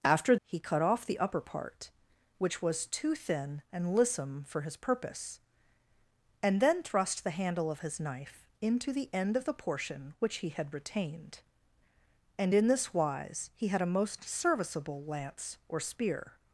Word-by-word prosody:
After 160 +11 +7
he 175 - -5
cut 160 -1 +1
off 230 +6 +4
the - - -2
upper - - +1
part, - - -9 0.5
which 185 -2 0
was 165 -2 +1
too 310 +1 0
thin 145 - -3
and 175 +1 -1
lissome 145 - +3
for 155 +2 -3
his 155 0 -7
purpose, 255 0 -3 1.0
and 195 -1 +4
then 330 +5 +6
thrust 190 -8 +1
the 200 - -1
handle 175 -2 -1
of 150 - -5
his 155 -1 -5
knife 140 -1 -8
into 245 +5 +1
the 275 0 -2
end 190 +5 +2
of 255 - -1
the 305 - 0
portion 145 - -5
which 225 - +1
he 175 - -4
had 155 0 -5
retained, 160 +2 -6 1.0
and 195 0 +3
in 210 +3 +8
this 260 -4 +4
wise 155 0 -1
he 220 - -1
had 195 -2 +2
a - - +2
most 195 +4 0
serviceable 160 - 0
lance 145 - -6
or - - -2
spear. - - -3
175 Hz, 165 wpm, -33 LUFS, 155-220 Hz, 1.0 s, in